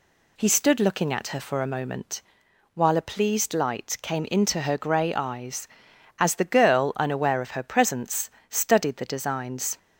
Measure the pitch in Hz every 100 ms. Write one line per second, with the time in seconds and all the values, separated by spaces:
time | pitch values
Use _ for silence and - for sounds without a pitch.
0 | _ _ _ _ 214 - 285 285 196 -
1 | 156 127 - 135 - 135 135 127 127 131
2 | - - _ _ _ _ _ - 165 160
3 | - - 208 214 - 160 131 117 - -
4 | - 165 156 190 202 170 143 143 151 160
5 | 165 - 135 123 123 - - - _ _
6 | - - 175 - 175 254 220 127 139 -
7 | 147 139 143 131 123 135 127 240 240 127
8 | 120 - - _ _ - - 220 147 -
9 | 123 135 139 131 123 127 - - _